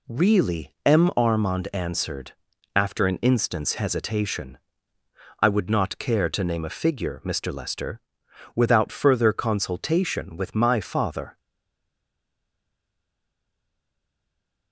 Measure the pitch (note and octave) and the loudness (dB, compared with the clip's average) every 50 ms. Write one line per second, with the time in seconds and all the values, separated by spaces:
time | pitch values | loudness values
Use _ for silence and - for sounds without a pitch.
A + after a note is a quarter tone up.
0 | _ - A#2 B2+ F3 G#3 A3+ G3 C3 F2+ E2+ D#2+ D2+ - _ _ _ C#3 D3+ D#3+ | _ -10 -2 2 4 4 6 4 4 2 -2 -4 -6 -10 _ _ _ 4 4 6
1 | E3+ F3 - - A#2+ A#2 A2+ G#2+ G#2+ F#2+ F#2 F#2 F2+ - - F#2+ F2 E2+ F2 - | 4 4 2 2 2 2 2 2 2 0 0 -2 -4 -4 -6 -4 -4 -4 -4 -6
2 | - - D2 C2+ C2 - - _ _ _ _ _ _ _ _ G2 G2+ G2+ - - | -6 -6 -6 -8 -10 -12 -18 _ _ _ _ _ _ _ _ -2 -2 -2 0 0
3 | G2+ F#2+ F#2 - - B2+ C3 A2+ - - - D#2+ D2 - - - G#2+ F#2+ - E2 | 0 0 0 2 2 2 2 2 0 -4 -6 -4 -4 -4 -4 -4 -4 -2 -2 -4
4 | - - A2 G#2+ G#2 - - - C#2 C2 C2 _ _ _ _ _ _ _ _ _ | -4 -2 -2 -2 -2 -2 -4 -8 -8 -10 -14 _ _ _ _ _ _ _ _ _
5 | _ _ _ _ - - - _ - G#2+ G2+ G#2 F#2 F#2 A2 G#2+ F#2+ - - _ | _ _ _ _ -20 -20 -2 _ 2 2 2 2 0 2 2 2 2 0 -4 _
6 | - - A#2 G#2 F2+ E2 - - F#2+ F2 E2+ E2 D#2+ D#2 - - - E3 D3+ A2+ | -2 0 0 2 2 0 0 -2 -2 0 0 -2 -4 -6 -6 -2 -2 -2 0 0
7 | F2 D2+ C2+ C2 - F#2 F2 - - F2+ C#2+ C2+ B1+ - - - D2 C2+ A2 - | -4 -4 -4 -6 -6 -6 -6 -4 -4 -6 -8 -6 -8 -10 -8 -6 -6 -6 -6 -10
8 | _ _ _ _ _ _ _ - - - _ A#2+ A#2+ A2 A#2+ A2 A2 - - - | _ _ _ _ _ _ _ -20 -20 -6 _ 0 4 4 4 4 4 0 -4 2
9 | - C#3+ C3 A2+ A#2 A2 G#2 - - A2+ G#2+ G2+ - - F2+ F2 - - D#3+ F3+ | 4 4 4 6 4 2 2 2 -2 -2 -2 -2 -2 -4 -6 -6 -2 -2 0 0
10 | F#3+ - - - D2 F2+ E2+ E2+ F#2+ - - A2 A#2+ A#2+ B2 A#2+ - - - D3+ | 0 -2 -4 -6 -6 -8 -6 -6 -6 -2 0 2 2 2 2 0 -2 -4 -2 -2
11 | A#2+ E2 - D#2 C2+ - - _ _ _ _ _ _ _ _ _ _ _ _ _ | -2 -2 -2 -6 -8 -8 -14 _ _ _ _ _ _ _ _ _ _ _ _ _
12 | _ _ _ _ _ _ _ _ _ _ _ _ _ _ _ _ _ _ _ _ | _ _ _ _ _ _ _ _ _ _ _ _ _ _ _ _ _ _ _ _
13 | _ _ _ _ _ _ _ _ _ _ _ _ _ _ _ _ _ _ _ _ | _ _ _ _ _ _ _ _ _ _ _ _ _ _ _ _ _ _ _ _
14 | _ _ _ _ _ _ _ _ _ _ _ _ _ _ | _ _ _ _ _ _ _ _ _ _ _ _ _ _